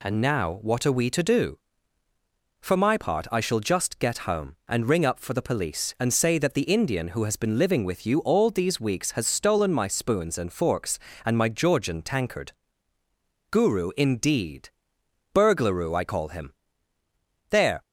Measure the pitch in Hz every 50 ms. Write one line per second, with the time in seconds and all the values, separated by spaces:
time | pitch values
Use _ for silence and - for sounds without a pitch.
0 | - 101 104 107 117 139 151 135 95 82 85 104 104 110 117 120 - 147 131 127
1 | 120 123 - 175 165 196 240 233 131 73 67 _ _ _ _ _ _ _ _ _
2 | _ _ _ _ _ _ _ _ _ _ _ _ - - 190 185 202 214 220 208
3 | - - 80 78 85 - - 117 107 - 120 113 107 - 175 180 - - - _
4 | - 120 120 - - - 87 80 73 67 76 _ _ - 117 117 113 117 156 180
5 | 160 127 - - - - 123 120 - - 127 107 90 78 - - - - - _
6 | 123 123 - - - 165 170 156 143 135 - 139 - - 196 233 226 151 104 85
7 | 80 87 85 113 110 107 107 - 117 110 107 120 170 185 196 131 98 92 90 -
8 | - 107 127 160 - 123 156 196 220 233 214 - 180 185 175 - 113 107 95 90
9 | - - - 127 113 - - - - 208 214 208 208 196 165 123 101 98 - -
10 | - - 113 92 82 85 - - 87 87 - - 175 156 104 85 - - - -
11 | - - - - - 113 117 113 113 113 107 - 156 175 180 131 - 92 82 82
12 | 80 - 135 135 127 117 - - 69 - _ _ _ _ _ _ _ _ _ _
13 | _ _ _ _ _ _ _ _ _ _ - 214 240 190 113 92 85 92 - -
14 | 143 139 127 110 - 147 151 123 92 78 69 65 - - _ _ _ _ _ _
15 | _ _ _ _ _ _ _ 190 208 220 202 147 127 104 92 90 85 80 82 87
16 | 90 - 107 87 78 73 - 87 71 67 _ _ _ _ _ _ _ _ _ _
17 | _ _ _ _ _ _ _ _ _ _ - 214 185 120 85 - _ _